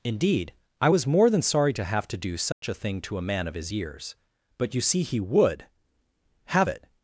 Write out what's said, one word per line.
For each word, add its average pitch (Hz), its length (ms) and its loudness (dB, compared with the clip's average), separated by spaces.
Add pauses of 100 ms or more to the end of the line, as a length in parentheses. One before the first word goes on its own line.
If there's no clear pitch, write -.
Indeed, 117 500 0 (260)
I 143 100 4
was 160 180 4
more 180 240 6
than 214 120 4
sorry 147 320 2
to 104 100 -4
have 104 240 -2
to - 100 -6
do 87 200 -6
such - 320 -6
a 104 40 -4
thing 98 280 -6
to 101 160 -6
a 90 100 -4
man 92 220 -2
of 80 60 -10
his 82 180 -8
years; 87 440 -8 (400)
but 123 200 -4
you 123 60 0
see 180 200 0
he 127 180 -2
WOULD 101 460 2 (800)
have 180 240 2
it. - 180 -8 (180)